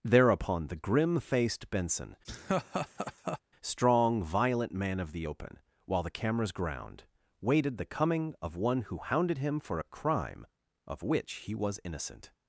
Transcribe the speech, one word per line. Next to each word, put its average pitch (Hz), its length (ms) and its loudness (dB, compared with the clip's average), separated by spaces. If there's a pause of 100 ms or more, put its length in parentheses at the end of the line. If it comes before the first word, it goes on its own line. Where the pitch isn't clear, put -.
Thereupon 101 640 6
the 85 80 -6
grim 147 440 2
faced 123 500 -2
Benson, 87 460 -2 (1500)
strong, 117 640 4
violent 117 480 0
man 95 280 -2
of 82 120 -4
the 80 160 -4
open, - 340 -8 (260)
while 90 180 0
the 85 80 -4
cameras 113 420 0
ground, 58 500 -4 (380)
waited 135 360 2
the - 80 -4
coming 160 560 0
of 80 140 -6
one 117 280 0
who 92 140 -6
hounded 165 420 0
him 147 200 -2
for 87 200 -4
a - 60 -2
crime 76 600 -4 (420)
of - 140 -8
which 127 320 -2
he - 220 -6
was 104 280 -2
innocent. 67 480 -8 (180)